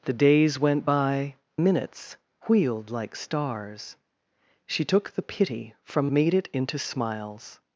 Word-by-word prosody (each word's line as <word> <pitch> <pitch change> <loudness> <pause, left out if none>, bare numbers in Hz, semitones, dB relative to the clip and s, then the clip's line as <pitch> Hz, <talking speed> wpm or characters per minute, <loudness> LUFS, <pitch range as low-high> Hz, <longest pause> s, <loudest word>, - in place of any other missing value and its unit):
The 130 - -2
days 145 +2 +5
went 145 0 +2
by 140 -1 +1 0.2
minutes 180 +4 -1 0.3
wheeled 125 - +2
like 115 -3 -6
stars. 110 -9 -6 0.7
She 155 - -1
took 200 +6 +1
the - - -4
pity 115 - -3
from 140 -2 -1
made 150 +4 +3
it 190 0 +1
into 130 +2 -2
smiles. 110 -4 -6
140 Hz, 130 wpm, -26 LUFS, 115-150 Hz, 0.7 s, days